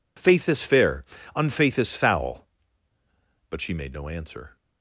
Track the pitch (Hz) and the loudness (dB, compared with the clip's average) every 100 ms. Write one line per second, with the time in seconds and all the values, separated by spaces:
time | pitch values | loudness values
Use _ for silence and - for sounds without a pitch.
0 | _ - - 180 - 151 - 135 92 69 | _ 0 4 4 2 -2 2 4 4 0
1 | - - - - 151 123 147 - 117 - | -14 -20 -10 -4 -2 2 0 2 -2 2
2 | 123 85 64 65 _ _ _ _ _ _ | 0 0 -4 -10 _ _ _ _ _ _
3 | _ _ _ _ _ 78 - 82 69 71 | _ _ _ _ _ -10 -6 -6 -8 -10
4 | 73 82 80 - 64 _ _ _ | -8 -10 -10 -16 -18 _ _ _